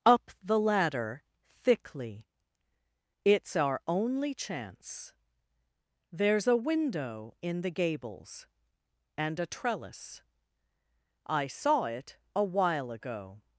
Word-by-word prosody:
"Up 240 +1 +7
the 220 +3 +3
ladder 155 - +2 0.2
thickly! 125 - -1 1.0
It's 200 -1 +4
our 140 -5 +2
only 250 - 0
chance. - - -8 1.0
There's 205 +4 +3
a 245 - +7
window 170 - -2
in 175 0 -3
the 185 +1 -2
gables 155 - -4 0.7
and 155 +2 -2
a 175 - -1
trellis. - - -6 1.0
I 145 -3 0
saw 290 - +2
it 125 +6 -7 0.2
a 205 - +3
while 175 -9 +1
ago. 105 -4 -10
170 Hz, 100 wpm, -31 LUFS, 130-215 Hz, 1.0 s, Up